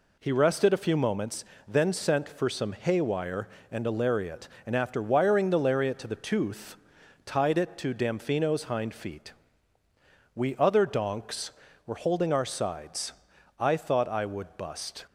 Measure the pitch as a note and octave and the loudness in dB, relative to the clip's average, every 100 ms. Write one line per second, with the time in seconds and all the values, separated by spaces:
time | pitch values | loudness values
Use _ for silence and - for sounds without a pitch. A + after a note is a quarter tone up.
0 | _ _ C#3+ C3 D#3 E3+ G3+ F#3 - D#3+ | _ _ -2 4 4 6 4 4 2 2
1 | A#2+ G2 G#2+ - - - - B2 E3+ F3+ | 2 0 -4 -6 -12 -20 -2 2 2 0
2 | - C#3+ - - C3 - G#2+ G2 E3+ F3+ | 2 2 0 -2 -2 0 -4 -2 0 2
3 | C3+ F#2+ F2+ F#2 G#2 - - A2+ A#2 A2 | 2 -2 -2 -6 -8 -16 -10 -4 -2 0
4 | B2 A2+ F2+ D#2+ - - - B2 B2+ B2+ | 2 0 -2 -10 -16 -16 -4 -2 -2 -4
5 | G#2+ C3+ F#3+ G#3 F#3+ F3 C3+ C3+ C3+ B2 | 2 4 4 4 2 2 2 2 0 -4
6 | A2+ A2 - G#3 A#2 G#2 - - _ - | -8 -8 -2 0 -2 -6 -14 -20 _ -20
7 | - _ - C#3 D3 D#3+ F3 - C#3+ A#2 | -20 _ -4 2 2 2 -2 -4 -6 0
8 | A#2+ A2 - D3 D#3 D3+ - A#2 A2+ - | -2 -2 -2 0 0 -2 -2 -4 -4 -8
9 | G2+ D2+ - - _ _ _ _ _ _ | -12 -12 -18 -20 _ _ _ _ _ _
10 | _ _ _ - C3 - D#3+ G#3 G3+ A#2+ | _ _ _ -4 -4 4 4 6 4 2
11 | G#2 G#2+ - - - - - - - A2+ | 0 -4 -6 -10 -10 -14 -20 -20 -10 -2
12 | E3+ E3+ E3+ C#3+ B2+ - G2+ D#2+ D2+ - | 0 0 2 2 0 -2 -2 -4 -8 -8
13 | - - _ _ _ - B2+ D#3 - B2+ | -8 -12 _ _ _ -2 0 0 2 2
14 | B2 G#2+ G#2 G2 F2+ - E2+ D2+ - - | 2 -2 -2 -6 -10 -10 -10 -8 -12 -12
15 | - | -18